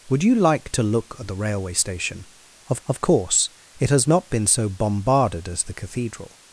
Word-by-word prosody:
Would 130 +5 +1
you 240 +4 +5
like 160 - +2
to 125 - -1
look 115 +1 -2
at - - -12
the 100 - -8
railway 100 -2 -5
station? 90 0 -1 0.4
Of - - -4
of - - -4
course, - - +3 0.3
it 135 0 0
has 140 -3 +4
not 175 +4 +2
been 115 -4 -1
so 105 +2 +5
bombarded 100 -1 0
as 85 - -1
the - - -12
cathedral." 115 - -9
110 Hz, 195 wpm, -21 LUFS, 100-135 Hz, 0.4 s, you